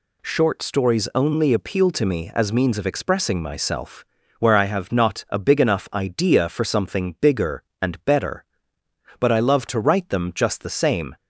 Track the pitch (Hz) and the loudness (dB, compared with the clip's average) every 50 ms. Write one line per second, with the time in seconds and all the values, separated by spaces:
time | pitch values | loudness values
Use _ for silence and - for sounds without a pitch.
0 | _ _ _ _ - - - - 160 160 - - - - - 143 127 123 117 110 | _ _ _ _ -12 -8 0 0 0 0 0 -4 -10 -4 -2 0 2 2 2 2
1 | 95 - - 127 135 151 156 160 156 143 120 104 _ - - 190 185 180 175 - | -2 -2 -2 0 0 0 2 2 2 2 2 0 _ -4 0 2 2 2 2 0
2 | 117 98 90 85 82 95 - - 110 101 107 123 131 131 107 104 90 95 - - | -2 0 0 -2 -4 -4 -2 -2 -2 0 0 0 2 2 0 0 -4 -4 -6 -4
3 | - - 185 190 - - 98 87 80 73 73 73 - - 80 64 - - - - | -2 -2 -2 -2 0 -2 -2 -2 -2 -6 -6 -6 -4 -4 -4 -6 -6 -10 -16 -20
4 | - _ _ _ _ _ _ _ 117 113 107 101 101 98 104 98 87 - - 120 | -20 _ _ _ _ _ _ _ 2 4 4 4 2 2 -2 -4 -4 -2 0 2
5 | 117 107 - - - _ - 104 92 131 143 139 131 117 101 92 - - - 101 | 2 2 0 -4 -10 _ -6 -2 2 2 4 4 4 2 2 0 -2 -6 -6 -4
6 | 98 92 87 - 175 190 143 98 85 87 - - 113 - - 107 95 - - 98 | -4 -4 -4 -2 2 4 4 4 2 0 -4 -4 -4 0 0 -2 -2 -2 -4 -4
7 | 90 90 82 _ - 151 139 113 92 80 71 69 _ _ _ _ 92 90 82 - | -4 -4 -4 _ 2 2 4 2 -2 -4 -4 -8 _ _ _ _ -4 -4 -4 -4
8 | _ - 147 139 - 73 - - _ _ _ _ _ _ _ _ _ _ _ _ | _ 0 0 0 0 -4 -8 -10 _ _ _ _ _ _ _ _ _ _ _ _
9 | _ - - _ 123 117 117 110 117 127 143 139 123 - - 117 104 135 175 196 | _ -20 -6 _ 0 2 2 2 4 2 2 0 0 -2 -4 -2 0 2 0 0
10 | 175 _ 101 92 87 87 - - 123 107 - - - - - - - 151 120 87 | -2 _ -4 -2 -2 -4 -2 -2 -2 -2 -2 -6 -10 -10 -6 -2 -2 0 0 -2
11 | 78 65 - _ _ | -6 -8 -12 _ _